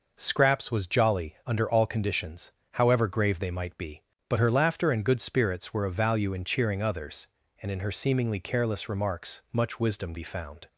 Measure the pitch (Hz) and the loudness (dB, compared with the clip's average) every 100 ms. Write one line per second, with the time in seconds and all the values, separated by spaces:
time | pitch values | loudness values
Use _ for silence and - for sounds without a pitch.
0 | _ - - - 135 139 - 113 92 120 | _ -4 -2 4 4 4 0 -2 0 4
1 | 113 98 80 - - 110 107 113 110 113 | 4 2 -4 -10 -4 -2 2 2 2 0
2 | 101 - 82 90 - _ _ - 123 123 | 0 -2 -6 -8 -10 _ _ 2 4 4
3 | 107 110 104 90 92 90 90 - 82 76 | 2 2 0 0 -2 -4 -6 -8 -10 -10
4 | _ _ _ 117 117 123 160 - 165 113 | _ _ _ 2 4 4 2 2 0 2
5 | 104 123 - 127 107 90 - 107 101 90 | 2 0 2 2 0 -2 -4 -2 -2 0
6 | 110 113 101 92 90 - 113 98 104 87 | 2 2 0 -2 -4 0 0 0 -2 -4
7 | 73 - - _ _ _ 101 95 104 - | -6 -8 -8 _ _ _ -6 -4 -2 0
8 | 139 131 117 101 - 123 117 104 - 101 | 0 2 0 -2 -2 0 0 -2 -4 -2
9 | 104 87 - - _ 120 117 - 113 104 | -2 -2 -6 -6 _ -2 -2 0 0 0
10 | 90 82 80 92 76 78 - | -4 -8 -8 -8 -8 -14 -18